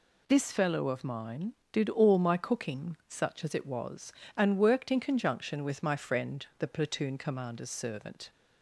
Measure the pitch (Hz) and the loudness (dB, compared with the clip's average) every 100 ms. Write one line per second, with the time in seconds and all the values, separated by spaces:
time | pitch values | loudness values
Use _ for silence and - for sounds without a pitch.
0 | _ _ _ 277 - - 185 156 143 131 | _ _ _ 2 4 0 2 2 0 -2
1 | 131 113 113 123 202 - _ 214 220 - | -4 -6 -6 -6 -8 -10 _ 0 2 6
2 | 220 190 175 175 - 240 - 135 170 160 | 8 8 4 2 0 -2 -2 -6 -8 -10
3 | _ - 151 - 156 156 139 123 - - | _ -4 -4 -2 -4 -4 -4 -6 -6 -10
4 | - - - - 202 196 208 262 - 262 | -16 -20 -10 0 2 4 4 4 0 -2
5 | - 262 160 123 - 147 143 139 156 143 | 0 0 0 -2 -6 -4 -4 -2 -2 -2
6 | - 123 123 135 - _ 156 - 151 - | -2 -2 -2 -8 -12 _ -6 -2 -4 -2
7 | 139 135 - 131 123 117 123 - 120 107 | -4 -4 -6 -6 -8 -10 -10 -8 -6 -8
8 | - - - _ _ _ | -12 -14 -18 _ _ _